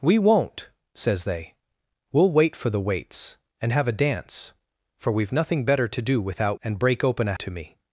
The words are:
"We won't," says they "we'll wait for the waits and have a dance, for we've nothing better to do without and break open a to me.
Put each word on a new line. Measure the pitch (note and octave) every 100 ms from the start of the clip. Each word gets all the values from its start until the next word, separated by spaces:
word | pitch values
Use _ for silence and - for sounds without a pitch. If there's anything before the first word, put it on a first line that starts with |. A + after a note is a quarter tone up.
"We | C#3+ A3
won't," | G3+ G#3+ A2 - - _ _
says | - - F#2+
they | G2 E2+ E2 _ _ _ _ _ _
"we'll | C#3 F#3
wait | D3+ D#3+ -
for | A#2+
the | G#2
waits | G2 F2+ - - - - _ _
and | A#2
have | C3 B2
a |
dance, | G#2+ D3 G2+ - - - _ _ _ _ _
for | A#2
we've | G#2+ G#2
nothing | C3+ D#3+ D#3+ A#2
better | C#3 A#2
to | -
do | A2+ C3
without | F#2+ F2+ G#2 G#2
and | A2+ G2+
break | B2+ B2
open | C3+ A#2+ G#2
a |
to | F#2+ -
me. | F2+ D#2 _ _